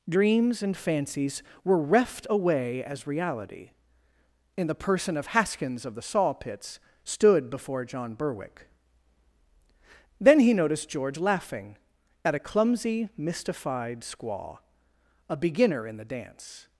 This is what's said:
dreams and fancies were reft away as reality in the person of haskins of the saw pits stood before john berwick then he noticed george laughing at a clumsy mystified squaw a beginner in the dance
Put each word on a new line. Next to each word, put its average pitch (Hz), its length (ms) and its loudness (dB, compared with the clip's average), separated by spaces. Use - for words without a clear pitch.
dreams 220 540 2
and 196 120 -2
fancies 143 680 -4
were 185 140 4
reft 170 520 0
away 139 540 0
as 139 240 -10
reality 143 640 -6
in 180 100 -2
the 156 80 -2
person 185 420 -2
of 143 100 -6
haskins 139 580 -2
of 113 100 -10
the 113 60 -8
saw 180 320 0
pits - 460 -12
stood 165 480 4
before 131 340 -6
john 120 300 -8
berwick 127 520 -8
then 277 200 10
he 240 120 8
noticed 156 360 2
george 139 300 -4
laughing 139 600 -4
at 156 100 2
a 147 40 -2
clumsy 226 800 0
mystified 131 840 -6
squaw 92 580 -10
a 160 80 -4
beginner 151 500 2
in 110 120 -10
the 107 60 -12
dance - 640 -14